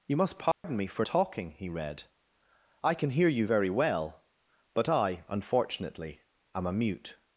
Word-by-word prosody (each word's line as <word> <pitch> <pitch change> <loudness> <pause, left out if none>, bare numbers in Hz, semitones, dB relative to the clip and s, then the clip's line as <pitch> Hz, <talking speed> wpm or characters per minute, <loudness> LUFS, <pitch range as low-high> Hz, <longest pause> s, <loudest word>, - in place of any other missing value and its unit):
"You 140 - +1
must 190 0 +3
pardon 160 -6 0
me 100 -1 -1
for 110 +3 -1
talking," 170 - 0
he 90 +4 -10
read. 75 -3 -7 0.8
"I 160 - +4
can 155 -3 -1
hear 170 +6 +5
you 115 -9 +3
very 100 -3 +3
well, 80 -3 0 0.5
but - - +3
I, 90 -3 +2
unfortunately, 100 -7 -2 0.3
am 95 -1 -3
a 90 - -2
mute." 105 -3 -2
100 Hz, 165 wpm, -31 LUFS, 85-140 Hz, 0.8 s, hear